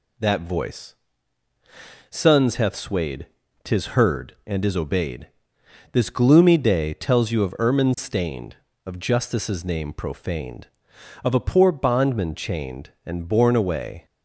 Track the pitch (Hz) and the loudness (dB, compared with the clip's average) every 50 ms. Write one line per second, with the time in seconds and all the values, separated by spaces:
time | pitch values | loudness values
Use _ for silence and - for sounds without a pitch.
0 | _ _ _ _ 110 104 101 87 85 85 92 82 62 50 - - - - _ _ | _ _ _ _ 0 0 0 0 -2 -4 -4 -2 -4 -4 -8 -14 -18 -20 _ _
1 | _ _ _ _ _ _ _ _ _ _ _ _ _ _ - - - - - - | _ _ _ _ _ _ _ _ _ _ _ _ _ _ -20 -20 -20 -20 -20 -20
2 | _ _ - - - 160 151 143 135 120 104 - 117 98 - - - - 98 90 | _ _ -14 2 4 4 6 6 4 2 0 0 -2 -2 -2 -6 -8 -4 -2 -2
3 | 82 73 67 69 76 _ _ _ _ _ _ _ _ - 117 98 - - - 131 | -2 -2 -4 -8 -12 _ _ _ _ _ _ _ _ -2 -2 -2 -2 0 2 4
4 | 117 92 73 64 65 - - _ _ - 101 98 95 101 90 90 80 71 95 92 | 4 4 2 -2 -8 -14 -18 _ _ -6 -4 -2 -2 0 -2 -2 -2 -2 -2 -2
5 | 82 69 62 62 - _ _ _ _ _ _ _ _ _ - - - _ - 123 | -2 -4 -8 -12 -16 _ _ _ _ _ _ _ _ _ -20 -20 -20 _ 0 0
6 | 110 - _ - 123 127 147 165 180 180 170 156 120 113 95 85 78 78 78 _ | 0 0 _ 2 4 8 8 8 8 8 4 4 4 2 2 2 0 -4 -6 _
7 | - - 127 120 117 107 117 110 101 90 - - 113 117 135 139 135 131 127 - | -2 0 2 2 2 0 0 0 0 -2 -2 -2 -2 0 2 2 2 0 0 -2
8 | - - - 98 87 80 67 62 60 55 - _ _ _ _ _ _ 95 90 90 | -6 -6 -4 -4 -4 -4 -6 -10 -12 -14 -16 _ _ _ _ _ _ -12 -12 -8
9 | - - 120 120 - - - 110 - - 101 85 87 90 85 80 78 73 76 - | -2 -2 -2 -2 -2 -4 -6 -6 -4 -4 -6 -4 -4 -4 -4 -4 -4 -6 -8 -6
10 | - 76 69 - _ 95 85 80 69 62 58 55 - _ _ _ _ _ _ - | -8 -8 -8 -8 _ -6 -6 -6 -6 -8 -12 -14 -18 _ _ _ _ _ _ -20
11 | - - - - - 127 113 - - - - 185 185 185 160 139 - 127 120 127 | -20 -20 -20 -6 -2 0 0 0 -2 2 4 4 4 4 2 0 0 0 2 2
12 | 135 139 123 107 90 82 78 - - - 95 80 71 65 64 65 - - _ _ | 2 0 0 -2 -2 -4 -4 -6 -6 -6 -6 -6 -6 -8 -10 -12 -14 -16 _ _
13 | _ - 87 87 85 85 107 110 120 120 123 117 101 90 82 69 60 53 53 - | _ -8 -6 -6 -4 0 2 4 4 4 4 2 0 0 -2 -4 -6 -8 -12 -14
14 | _ _ _ _ | _ _ _ _